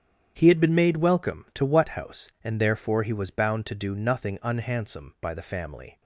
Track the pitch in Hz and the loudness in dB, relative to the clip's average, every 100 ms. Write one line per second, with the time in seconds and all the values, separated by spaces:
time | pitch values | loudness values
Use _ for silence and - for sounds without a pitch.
0 | _ _ _ - 165 170 160 165 170 160 | _ _ _ 4 6 6 4 4 4 4
1 | 170 180 - 80 - - 139 156 151 - | 2 2 0 -6 -16 -4 2 4 2 -6
2 | - - - _ 113 110 110 107 - 110 | -12 -16 -20 _ -6 0 2 0 0 -2
3 | 107 107 98 - 107 110 107 104 101 98 | 0 -4 -4 -2 -2 -2 -6 -6 -4 -2
4 | 113 127 104 98 120 120 113 120 104 - | -2 -2 -4 -6 -4 -4 -2 -4 -6 -10
5 | 69 _ 82 82 - 95 78 65 62 _ | -14 _ -8 -8 -8 -8 -8 -12 -16 _